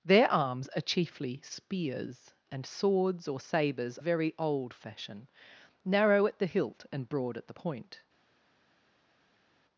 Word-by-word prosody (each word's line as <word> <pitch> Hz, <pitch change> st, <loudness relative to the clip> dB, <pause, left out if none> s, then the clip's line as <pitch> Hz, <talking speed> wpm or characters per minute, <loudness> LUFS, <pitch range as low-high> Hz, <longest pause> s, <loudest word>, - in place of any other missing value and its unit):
Their 195 Hz, +9 st, +8 dB
arms 130 Hz, 0 st, +1 dB
are 175 Hz, -, -3 dB
chiefly 145 Hz, -6 st, -2 dB
spears, 140 Hz, -9 st, -7 dB, 0.2 s
and 135 Hz, -1 st, -8 dB
swords 185 Hz, -2 st, +1 dB
or 140 Hz, -2 st, -4 dB
sabres 140 Hz, -7 st, -1 dB
very 160 Hz, 0 st, 0 dB
old 140 Hz, -6 st, -1 dB
fashion, 110 Hz, +2 st, -13 dB, 0.6 s
narrow 200 Hz, +1 st, +6 dB
at 210 Hz, -, -2 dB
the 200 Hz, -, +2 dB
hilt 160 Hz, -, -2 dB
and 135 Hz, -4 st, -6 dB
broad 125 Hz, -3 st, -3 dB
at -, -, -12 dB
the -, -, -15 dB
point. -, -, -9 dB
150 Hz, 130 wpm, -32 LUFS, 130-185 Hz, 0.6 s, Their